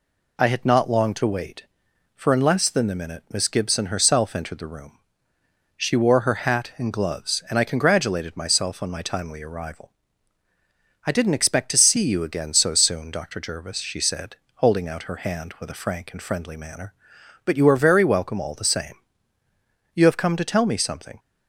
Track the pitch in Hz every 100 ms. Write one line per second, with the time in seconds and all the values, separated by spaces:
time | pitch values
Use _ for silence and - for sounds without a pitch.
0 | _ _ _ - 123 123 127 123 123 113
1 | 110 101 117 98 78 - _ _ _ _
2 | _ _ - 131 139 185 - 139 110 90
3 | 82 82 _ 104 - 113 110 - 98 101
4 | - 135 110 90 80 76 80 78 73 _
5 | _ _ _ _ _ _ _ _ - 123
6 | 117 127 120 113 127 120 - - 117 104
7 | 95 71 - - - 117 120 131 147 196
8 | 123 90 82 - 85 - 92 - 92 90
9 | 98 95 85 78 78 82 80 78 - _
10 | _ _ _ _ _ _ _ _ _ _
11 | - 151 226 147 - 135 - 139 - 240
12 | 175 92 80 87 78 - 92 80 - 82
13 | 80 82 80 87 - 82 90 - - -
14 | - 82 87 - _ _ 123 95 87 80
15 | - 87 98 87 85 - 85 85 - 87
16 | - 92 - 92 80 80 78 78 95 _
17 | _ - - _ - 143 143 135 151 185
18 | 180 95 - 101 73 76 - - 76 -
19 | _ _ _ _ _ _ _ _ _ -
20 | 165 - 175 170 170 214 226 110 - 82
21 | - - _ _